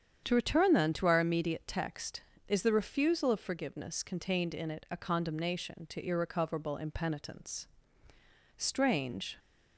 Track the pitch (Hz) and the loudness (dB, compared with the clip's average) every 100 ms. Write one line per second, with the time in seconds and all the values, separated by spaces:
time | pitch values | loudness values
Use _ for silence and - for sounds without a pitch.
0 | _ _ - 240 - 311 392 254 156 156 | _ _ 2 2 4 4 8 6 6 2
1 | 180 165 170 170 165 160 - 196 - - | 4 4 4 2 0 -4 -4 -4 -4 -6
2 | - - - - - 202 226 214 202 - | -12 -12 -20 -20 -2 0 4 2 0 0
3 | 302 339 269 208 - 170 151 - 175 - | 2 2 2 0 -2 -6 -6 -8 -8 -8
4 | - 180 - 185 170 - 160 156 - 175 | -6 -6 -2 0 0 -4 -6 -6 -8 -10
5 | - 170 170 156 170 180 - - 160 170 | -2 0 0 -2 -2 -4 -8 -12 -10 -8
6 | - 170 170 180 160 160 151 147 156 - | -2 -2 -2 -2 -2 -2 -4 -4 -6 -4
7 | 165 147 - - - - - - _ _ | -4 -4 -8 -14 -12 -12 -12 -20 _ _
8 | - - _ _ _ _ - - 269 165 | -20 -20 _ _ _ _ -4 2 2 2
9 | 127 190 - - _ _ _ | -2 -6 -8 -12 _ _ _